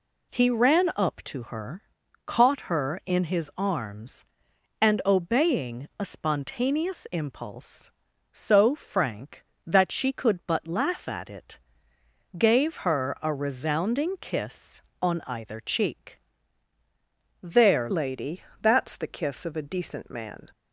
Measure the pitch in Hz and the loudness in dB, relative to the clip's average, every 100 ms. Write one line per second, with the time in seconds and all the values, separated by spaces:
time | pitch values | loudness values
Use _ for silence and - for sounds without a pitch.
0 | _ _ _ - 247 233 247 320 370 - | _ _ _ 2 2 4 6 6 2 2
1 | 180 - - 131 117 113 107 180 _ _ | 0 0 -10 -8 -6 -6 -6 -10 _ _
2 | _ _ - - 247 277 - 165 135 170 | _ _ -6 4 6 4 -2 -2 0 -4
3 | - 180 160 175 156 - 196 151 107 104 | 0 0 2 -2 -4 -4 -2 -2 -4 -8
4 | 120 - _ _ _ _ _ _ 220 208 | -14 -16 _ _ _ _ _ _ 4 4
5 | 196 190 175 247 339 226 123 120 139 - | 2 2 2 2 2 0 -2 -8 -10 -6
6 | 202 - 156 147 139 - 254 294 349 370 | -6 -4 -2 -2 -4 -2 0 0 -2 -6
7 | - 170 151 - 113 104 - - - _ | -8 -6 -6 -8 -10 -10 -16 -20 -20 _
8 | _ _ _ - - 202 220 294 - 196 | _ _ _ -14 4 6 6 0 -4 -2
9 | 139 107 135 - _ _ - 190 190 - | -2 -4 -14 -18 _ _ 2 2 4 0
10 | 262 - 247 185 - 165 165 180 294 359 | -2 0 0 0 -2 -4 -2 -2 -2 -4
11 | - 98 92 101 - - _ _ _ _ | -6 -8 -8 -14 -14 -20 _ _ _ _
12 | _ _ _ 175 220 240 311 - 180 147 | _ _ _ 2 4 4 2 -2 0 0
13 | 131 - 156 143 143 127 151 151 196 240 | 0 -2 -4 -2 -4 -2 -2 0 0 0
14 | 320 381 - 143 107 - - - _ _ | -2 -4 -4 -4 -4 -10 -14 -14 _ _
15 | 180 170 - 120 110 110 - - 190 - | -2 -2 -4 -8 -8 -10 -4 0 -2 -2
16 | - - _ _ _ _ _ _ _ _ | -20 -20 _ _ _ _ _ _ _ _
17 | _ _ _ _ 175 208 220 147 120 175 | _ _ _ _ 2 6 6 6 0 -2
18 | 135 131 131 180 - - 214 240 - - | -2 -4 -6 -6 -12 0 4 4 0 -8
19 | 156 - 147 - 170 156 147 185 170 127 | -8 -2 -4 -2 -6 -6 -4 -4 -4 -8
20 | - 120 110 98 - _ _ | -8 -10 -8 -12 -16 _ _